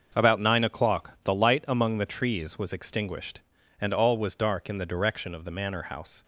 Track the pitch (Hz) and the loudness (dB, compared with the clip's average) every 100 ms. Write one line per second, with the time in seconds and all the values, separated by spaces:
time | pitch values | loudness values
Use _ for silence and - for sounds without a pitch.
0 | _ - 113 107 107 117 113 - 117 90 | _ 4 6 6 4 4 2 2 2 2
1 | - - - 98 113 135 - 123 113 110 | -4 -6 -2 4 4 4 0 0 0 0
2 | 101 - 123 101 78 - 98 90 - 110 | -4 -4 -4 -2 -6 -6 -6 -4 -4 -4
3 | 104 85 - - _ _ _ _ 104 98 | -4 -6 -10 -14 _ _ _ _ -2 4
4 | 117 113 104 - 107 95 - 101 87 90 | 4 4 -2 0 -2 -2 -4 -6 -4 0
5 | 107 - 92 85 85 87 98 92 - 69 | -2 -2 -10 -10 -8 -6 -4 -6 -8 -10
6 | - - | -12 -16